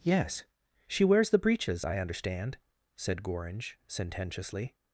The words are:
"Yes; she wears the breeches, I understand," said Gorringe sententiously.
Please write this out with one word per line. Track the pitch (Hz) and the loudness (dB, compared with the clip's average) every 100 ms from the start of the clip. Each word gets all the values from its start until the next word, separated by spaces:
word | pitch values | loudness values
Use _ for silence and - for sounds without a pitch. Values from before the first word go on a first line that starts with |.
"Yes; | 170 185 - - - _ _ _ _ | 4 2 0 -6 -12 _ _ _ _
she | - | 2
wears | 190 208 220 | 6 6 6
the | 202 | 4
breeches, | 220 233 - 87 | 4 2 0 -2
I | - 95 | -2 -2
understand," | 90 85 98 90 107 - _ _ _ - | -4 -4 -4 -4 -6 -10 _ _ _ -8
said | - 87 | -4 -2
Gorringe | - 87 85 101 - - _ | -4 -6 -6 -8 -10 -14 _
sententiously. | - 90 90 90 87 95 95 120 _ _ | -6 -6 -4 -6 -6 -8 -6 -8 _ _